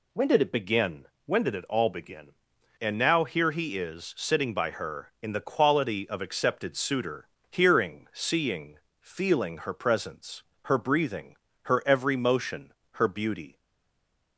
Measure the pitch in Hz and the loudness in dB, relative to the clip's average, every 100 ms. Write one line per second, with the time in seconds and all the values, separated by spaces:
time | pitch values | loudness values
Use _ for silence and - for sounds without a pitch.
0 | _ - 269 233 135 120 92 113 98 76 | _ -2 4 4 4 -2 2 2 2 -2
1 | - _ - 202 175 95 - 110 113 87 | -18 _ -2 0 0 -4 -2 0 0 0
2 | 78 76 73 _ _ _ _ _ 113 107 | -12 -18 -18 _ _ _ _ _ -4 0
3 | 131 165 165 165 165 151 160 98 85 82 | 2 2 2 0 0 -2 -6 -4 -6 -8
4 | - - - 156 131 92 80 - 82 73 | -14 -10 -2 0 0 -2 -4 -4 -8 -8
5 | - _ 110 101 - - 147 147 127 104 | -14 _ -6 -6 -8 2 4 4 0 -4
6 | 98 98 95 - 127 - 95 - - 135 | -6 -8 -6 -2 -2 -2 -10 -6 -4 -2
7 | 90 73 _ _ _ - 180 151 90 73 | -4 -12 _ _ _ 2 6 6 2 -8
8 | - - - 170 139 87 73 76 _ _ | -20 -10 -4 -2 -2 -4 -10 -20 _ _
9 | - - 190 151 92 80 - 90 127 110 | -18 -6 0 2 0 -6 -10 -4 0 0
10 | 87 - - - _ _ - 135 123 151 | -2 -14 -16 -18 _ _ 0 0 4 2
11 | 143 92 - _ _ _ - 123 139 135 | 0 -4 -10 _ _ _ 0 2 4 4
12 | 131 131 123 127 - - - _ _ - | 4 2 2 2 -2 -10 -14 _ _ 0
13 | 110 95 110 101 71 _ _ _ _ _ | 0 0 -4 -4 -10 _ _ _ _ _
14 | _ _ _ | _ _ _